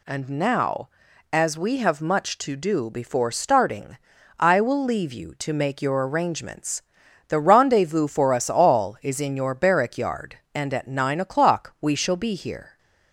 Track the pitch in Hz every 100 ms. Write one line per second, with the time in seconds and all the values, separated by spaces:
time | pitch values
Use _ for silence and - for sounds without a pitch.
0 | - 139 127 139 208 214 90 - - _
1 | _ _ _ 156 160 151 196 269 202 147
2 | 156 190 - - - 139 180 185 113 117
3 | 117 135 117 - - 269 202 104 - -
4 | _ _ _ - 165 190 226 285 262 226
5 | 160 117 160 - - 151 143 139 143 135
6 | 131 156 175 151 113 - - - _ _
7 | _ _ _ 156 156 220 277 226 170 160
8 | 151 - 135 123 - 117 175 120 95 107
9 | 139 135 143 135 131 131 185 175 120 -
10 | 104 - - - _ - 139 131 - 135
11 | 131 151 190 - 254 113 - _ 151 147
12 | - 180 226 185 120 69 - _ _ _
13 | _